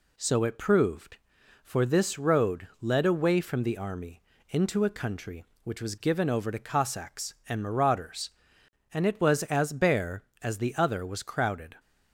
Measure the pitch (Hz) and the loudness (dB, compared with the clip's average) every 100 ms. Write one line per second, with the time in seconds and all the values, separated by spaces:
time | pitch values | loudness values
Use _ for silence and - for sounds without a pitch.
0 | _ _ - 120 117 - - 202 107 73 | _ _ 0 2 2 -2 4 4 4 0
1 | - - _ _ _ _ - 127 123 165 | -16 -20 _ _ _ _ -4 0 4 2
2 | 196 - 143 156 107 87 95 _ 113 127 | 2 -2 2 4 2 -2 -10 _ 0 2
3 | 175 170 165 180 - 127 117 98 98 90 | 2 2 2 2 0 -2 -2 -4 -6 -6
4 | 85 82 _ _ _ 147 190 208 208 202 | -10 -14 _ _ _ 0 0 2 0 -2
5 | 117 95 - 85 - _ - 113 113 101 | -6 -6 -10 -14 -16 _ -10 -8 -8 -2
6 | 156 165 165 117 107 110 - 143 131 - | -2 0 0 0 -2 -8 -2 -2 -2 -6
7 | 85 - - - - 117 101 117 139 107 | -12 -10 -12 -12 -6 -4 -2 2 2 2
8 | 85 - - _ _ _ _ _ _ 160 | -4 -12 -12 _ _ _ _ _ _ -2
9 | 190 208 160 147 160 143 151 139 180 120 | 0 2 4 4 2 0 0 2 2 2
10 | 87 95 _ _ 117 104 120 139 165 104 | 0 -8 _ _ -6 -2 -2 0 0 0
11 | 92 101 - - 117 90 82 - _ _ | -6 -8 -6 -2 -2 -2 -10 -20 _ _
12 | _ | _